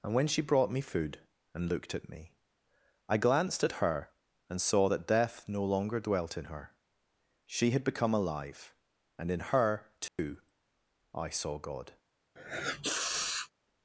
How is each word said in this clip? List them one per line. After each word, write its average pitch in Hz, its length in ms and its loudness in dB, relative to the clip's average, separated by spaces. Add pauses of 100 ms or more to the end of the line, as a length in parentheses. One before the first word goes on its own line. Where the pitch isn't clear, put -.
And 104 100 -2
when 135 140 4
she 156 140 0
brought 139 300 4
me 131 100 -2
food 78 380 -2 (340)
and 85 160 -2
looked - 240 -2
at - 160 -8
me, 78 280 -16 (680)
I 107 100 2
glanced 135 460 4
at - 200 0
her 80 280 0 (380)
and 90 120 -2
saw 98 280 6
that 87 200 0
death 117 420 2
no 101 160 -2
longer 98 340 0
dwelt 95 380 0
in 76 80 -6
her; 76 320 -12 (680)
she - 260 2
had 127 120 2
become 113 320 2
alive, 76 600 -4 (440)
and 85 120 -4
in 85 100 0
her, 107 500 2 (100)
too, - 380 -6 (760)
I 80 160 -6
saw 76 300 -4
God. 69 340 -10 (1900)